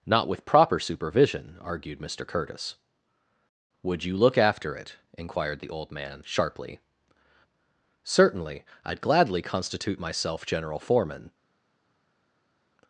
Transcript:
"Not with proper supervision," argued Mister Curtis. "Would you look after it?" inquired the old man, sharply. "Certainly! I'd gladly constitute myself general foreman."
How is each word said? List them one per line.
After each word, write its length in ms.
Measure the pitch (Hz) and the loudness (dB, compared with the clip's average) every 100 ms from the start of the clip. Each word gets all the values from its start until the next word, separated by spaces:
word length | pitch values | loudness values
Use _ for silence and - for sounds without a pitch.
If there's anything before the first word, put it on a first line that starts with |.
"Not 220 | - 110 78 | 4 2 2
with 180 | 92 | -6
proper 340 | - 147 165 82 | 4 6 6 2
supervision," 760 | - 82 80 104 143 - 69 87 | -2 -4 0 4 4 2 -10 -16
argued 400 | 85 82 80 71 | -10 -8 -8 -10
Mister 240 | 76 - | -10 -10
Curtis. 500 | 65 85 73 - - - _ _ _ _ _ _ _ _ _ _ | -4 -4 -4 -10 -12 -14 _ _ _ _ _ _ _ _ _ _
"Would 200 | 92 87 | -4 -4
you 140 | 90 95 | -2 4
look 180 | 123 | 6
after 400 | 127 107 - 78 | 6 4 2 -8
it?" 200 | 71 - - _ | -10 -14 -20 _
inquired 440 | - 85 85 76 73 | -14 -6 -4 -4 -6
the 100 | - | -8
old 220 | 80 76 | -10 -8
man, 320 | 73 69 69 | -10 -10 -12
sharply. 540 | - - 78 - 62 - _ _ _ _ _ _ _ _ _ _ _ _ | -4 0 0 -2 -12 -14 _ _ _ _ _ _ _ _ _ _ _ _
"Certainly! 640 | - - 185 90 78 71 _ - | 0 4 4 4 -8 -10 _ -14
I'd 180 | - 82 | -8 -4
gladly 420 | 113 156 160 87 | 2 4 4 0
constitute 560 | - 95 - - - 95 | -2 -4 -4 -6 -4 -4
myself 440 | 82 - 87 80 | -6 -4 -4 -6
general 360 | - 85 80 76 | -4 -4 -4 -8
foreman." 500 | - 120 82 69 62 _ _ _ _ _ _ _ _ _ _ _ _ _ _ _ | 2 2 2 -6 -16 _ _ _ _ _ _ _ _ _ _ _ _ _ _ _